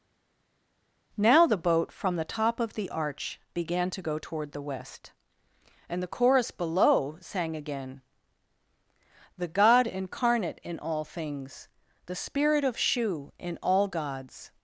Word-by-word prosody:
Now 245 +11 +8
the 215 - +2
boat 165 -1 +1
from 185 -2 -2
the 160 - -1
top 225 +6 0
of 230 -2 -2
the 205 -4 -4
arch 150 -3 -4
began 175 +1 -1
to 190 +1 -6
go 155 -2 -2
toward 155 -1 -6
the 145 - -7
west, 140 -2 -9 0.8
and 175 - -3
the 180 -1 -5
chorus 250 0 +4
below 160 -3 +2
sang 170 -3 -4
again: 140 -3 -7 1.3
"The 180 -1 -4
god 225 +8 +6
incarnate 190 +1 -1
in 170 -2 -7
all 155 -1 -3
things, 145 -4 -8 0.4
the 180 - -6
spirit 295 +8 +1
of 255 -4 0
Shu 185 - 0
in 175 -1 -6
all 195 +2 +3
gods. 140 -7 -7
175 Hz, 140 wpm, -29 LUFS, 155-215 Hz, 1.3 s, Now